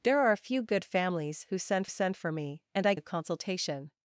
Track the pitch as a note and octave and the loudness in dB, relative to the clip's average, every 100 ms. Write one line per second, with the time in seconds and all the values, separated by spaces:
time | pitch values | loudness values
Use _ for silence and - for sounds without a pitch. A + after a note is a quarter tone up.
0 | A#3 C#4+ B3 G#3 - C4 A3 G3 - F#3 | 4 6 6 4 2 -2 2 -2 0 0
1 | F#3 F3 D3+ D3+ - F#3 - F#3+ F#3+ - | 2 0 -4 -6 -4 -4 0 0 0 -2
2 | F#3+ F#3+ F3 D#3 C#3+ D3 _ G3 G3 G3 | -2 0 -4 -4 -6 -10 _ 0 0 0
3 | - F3 - E3 - F#3 - C#3 D3 _ | -4 -6 -4 -4 -4 -4 -4 -6 -8 _